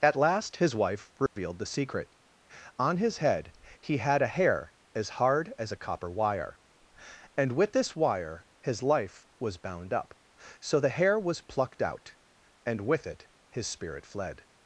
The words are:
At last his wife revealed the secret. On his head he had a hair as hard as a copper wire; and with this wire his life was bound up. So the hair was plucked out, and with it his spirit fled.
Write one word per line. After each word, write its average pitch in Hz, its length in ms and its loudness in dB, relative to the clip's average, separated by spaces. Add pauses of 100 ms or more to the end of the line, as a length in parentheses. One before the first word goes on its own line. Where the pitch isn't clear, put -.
At 147 120 6
last 165 400 2
his 156 180 2
wife 101 460 -2
revealed 90 400 -2
the 104 80 -4
secret. - 480 -4 (640)
On 151 180 2
his 220 220 -2
head 107 340 0 (260)
he 151 180 -2
had 139 260 2
a 113 100 0
hair 107 400 2 (220)
as 107 260 -4
hard 147 380 2
as 110 120 -6
a 101 60 -6
copper 87 320 -6
wire; 101 500 -2 (800)
and 135 140 2
with 170 220 2
this 262 220 0
wire 92 520 0 (140)
his 117 200 -4
life 127 460 0 (120)
was 107 200 -4
bound 92 340 -8
up. - 220 -4 (440)
So - 200 2
the 135 100 4
hair 190 300 2
was 175 240 -4
plucked - 400 -2
out, - 320 -6 (500)
and 113 160 -2
with 143 240 0
it 78 220 -10 (240)
his 113 160 -6
spirit 73 400 -10
fled. 90 400 -8 (180)